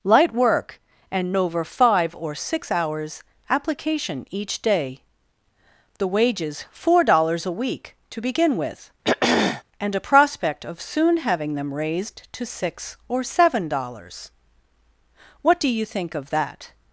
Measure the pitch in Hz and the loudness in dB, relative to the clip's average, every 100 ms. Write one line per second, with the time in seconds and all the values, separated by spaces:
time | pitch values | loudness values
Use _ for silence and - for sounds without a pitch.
0 | 190 226 339 233 247 147 - - _ _ | 6 4 4 2 2 2 -2 -20 _ _
1 | _ 190 180 190 180 170 160 - 240 196 | _ -4 -2 0 0 -2 -6 2 4 4
2 | 170 - 156 151 - 320 - 180 160 156 | 0 -4 -8 -8 -6 -6 -2 -2 -2 -4
3 | 156 - _ _ _ 277 - 294 311 311 | -8 -12 _ _ _ -2 -2 -4 -4 -4
4 | - 139 - 196 208 - 226 190 135 131 | -4 -8 -6 -8 -6 -4 0 0 0 -8
5 | _ _ _ _ _ _ _ _ _ _ | _ _ _ _ _ _ _ _ _ _
6 | 190 202 240 190 156 147 - - - 349 | -2 2 2 0 -6 -8 -16 -4 4 4
7 | 269 160 160 165 180 175 262 - - _ | 6 4 4 0 -2 -2 -4 -4 -10 _
8 | _ - 240 254 330 208 131 - - _ | _ -6 -4 2 2 2 -2 -6 -20 _
9 | - - - 233 208 - _ _ 202 190 | -2 0 2 2 0 -2 _ _ -4 -4
10 | - 277 285 - 165 147 120 170 - 311 | 4 6 6 0 -4 -4 -10 -12 -6 0
11 | 330 339 254 170 151 143 143 143 156 170 | 2 2 0 -2 -2 -4 -4 -4 -2 -2
12 | 214 - - - 233 - 180 - - - | -6 -12 -20 -12 -10 -6 -6 -6 -16 -16
13 | _ 254 247 - 339 240 160 143 123 113 | _ -6 -2 4 4 4 -2 -4 -4 -10
14 | 87 - - _ _ _ _ _ _ _ | -16 -18 -20 _ _ _ _ _ _ _
15 | _ _ - _ 302 349 277 226 214 208 | _ _ -20 _ 2 2 2 0 -2 -4
16 | 170 151 135 156 139 107 - _ _ | -4 -6 -2 -2 -2 -8 -20 _ _